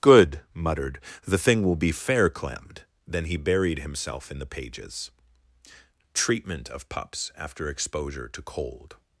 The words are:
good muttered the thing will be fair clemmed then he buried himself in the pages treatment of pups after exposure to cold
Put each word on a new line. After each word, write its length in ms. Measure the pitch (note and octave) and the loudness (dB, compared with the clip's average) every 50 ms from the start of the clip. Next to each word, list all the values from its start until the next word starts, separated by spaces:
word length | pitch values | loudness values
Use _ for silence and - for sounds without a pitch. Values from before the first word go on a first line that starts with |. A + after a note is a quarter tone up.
good 400 | - C#3+ C3+ A#2 F2+ C#2+ C#2 D2+ - _ _ | 12 12 12 12 10 8 2 -10 -14 _ _
muttered 460 | - E2 E2 D#2+ C#2+ C2+ C2+ C2+ - - - - - _ | -4 -2 -2 -2 -2 -4 -8 -8 -12 -16 -18 -20 -14 _
the 140 | - F#2 | 0 0
thing 260 | G2 - B2+ A#2 A2 G2 | 2 4 2 4 4 4
will 120 | F#2 F2 | 2 2
be 160 | D#2+ F2 E2 | 2 0 0
fair 380 | D#2 - - - C3 B2 G2 E2 | 0 -2 -2 0 2 4 4 2
clemmed 560 | - - - C#2 A#1 - - - - - - _ _ _ _ | 2 -2 -8 -8 -8 -10 -14 -18 -20 -20 -20 _ _ _ _
then 180 | - E2 E2+ E2 | -6 -6 -6 -4
he 120 | D#2+ F2 | -4 -6
buried 420 | D#2 D2 F2+ F2+ F#2+ F#2+ F2 D#2+ C#2+ | -4 0 0 2 2 2 0 -2 -4
himself 520 | D2 D2 C#2+ - - - B1 C#2 - - | -8 -8 -8 -8 -8 -8 -10 -10 -12 -12
in 80 | C#2+ C#2 | -12 -12
the 60 | C2+ | -10
pages 680 | C2+ - - C2 A#1+ A1+ - G1+ G1+ - - - - _ _ _ _ _ _ _ _ _ _ - - - - - _ _ _ _ _ _ | -10 -10 -12 -12 -12 -14 -16 -16 -14 -12 -12 -14 -14 _ _ _ _ _ _ _ _ _ _ -20 -20 -20 -20 -20 _ _ _ _ _ _
treatment 560 | - - - A#2+ A2 - F#2+ E2+ C#2 A#1+ - | -2 0 2 0 0 -2 -6 -8 -8 -8 -12
of 200 | - - - _ | -12 -14 -12 _
pups 420 | - - - - - - - - - | -10 -10 -10 -8 -8 -10 -10 -10 -10
after 320 | - D#2 D2+ - - D#2+ D2 | -12 -12 -12 -8 -8 -6 -6
exposure 580 | C#2+ - - - - D2+ D2 C#2+ C#2+ C#2 A#1+ | -4 -6 -8 -6 -6 -6 -6 -6 -8 -10 -12
to 140 | A#1 - - | -12 -14 -16
cold 560 | B1+ - - D#2+ C#2+ A#1+ A#1 - A#1+ - - _ _ _ _ _ | -16 -10 -8 -6 -8 -8 -8 -14 -20 -20 -20 _ _ _ _ _